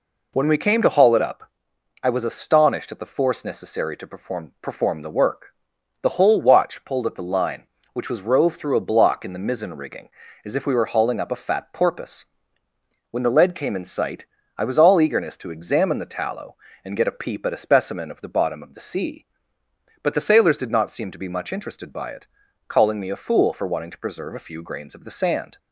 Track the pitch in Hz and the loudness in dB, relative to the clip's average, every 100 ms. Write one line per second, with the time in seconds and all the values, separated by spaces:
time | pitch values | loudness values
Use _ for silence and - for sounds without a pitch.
0 | _ _ _ 135 147 151 202 226 196 - | _ _ _ -2 0 0 2 2 2 6
1 | 123 117 - - - _ _ _ _ _ | 6 6 0 -6 -20 _ _ _ _ _
2 | 127 123 113 - - 156 151 95 - 101 | -2 -2 -4 -6 2 4 4 2 -8 -12
3 | - - 131 120 - - - - 80 76 | -10 -2 -2 -2 -6 -8 -6 -4 -4 -6
4 | - - - 90 78 _ - - 107 80 | -12 -16 -8 -8 -8 _ -10 -2 -2 -2
5 | 76 98 131 - - _ _ _ _ _ | -6 0 0 0 -20 _ _ _ _ _
6 | 127 - 196 214 120 123 - - - 131 | -4 4 4 6 6 6 4 -10 -6 -4
7 | 113 - 90 92 85 67 _ _ _ - | -4 -6 -2 0 0 -4 _ _ _ -10
8 | - 113 98 131 170 165 147 123 95 110 | -6 -6 2 2 2 0 -2 -2 2 4
9 | 95 67 95 92 104 120 101 76 69 - | 4 2 -8 -6 -4 -4 -6 -10 -12 -14
10 | - _ - - 104 127 139 123 110 110 | -18 _ -20 -16 -8 -4 0 0 2 2
11 | 117 113 87 123 - 76 _ - 180 175 | 2 0 -4 -6 -4 -4 _ 0 0 0
12 | 65 - - _ _ _ _ _ _ _ | -10 -10 -12 _ _ _ _ _ _ _
13 | _ 123 123 135 180 180 139 98 87 - | _ -2 2 4 4 2 -4 -4 -4 -4
14 | 71 - - _ _ - 113 131 170 190 | -4 -6 -16 _ _ -6 -2 6 6 6
15 | 156 117 80 - 90 82 87 143 190 127 | 2 0 -4 -10 -10 -10 -2 0 0 -2
16 | 90 - 71 - 50 _ - - 95 101 | -6 -6 -6 -8 -14 _ -20 -16 -8 -2
17 | 113 - - 101 95 82 - 135 - 90 | -2 -2 -8 -4 -4 -6 2 2 2 -6
18 | 80 73 90 95 80 76 73 69 - 190 | -8 -12 -4 -2 -2 -4 -16 -12 -6 -6
19 | 190 - _ _ _ _ _ _ _ _ | -6 -8 _ _ _ _ _ _ _ _
20 | 143 143 - 214 190 143 120 113 104 - | -2 -2 4 4 4 0 0 0 0 -4
21 | 101 90 92 90 - 196 117 - - - | -8 -8 -6 -6 -6 -8 -8 -12 -12 -10
22 | - - _ _ _ _ _ 131 107 107 | -10 -12 _ _ _ _ _ 4 4 2
23 | 95 95 - 233 104 - 95 85 82 - | -6 -8 0 2 2 0 -4 -4 -6 -8
24 | 107 82 78 120 - 82 85 71 73 90 | -10 -8 -10 -10 -12 -12 -10 -10 -10 -14
25 | 76 - 180 135 50 - _ | -8 -2 -2 -2 -6 -20 _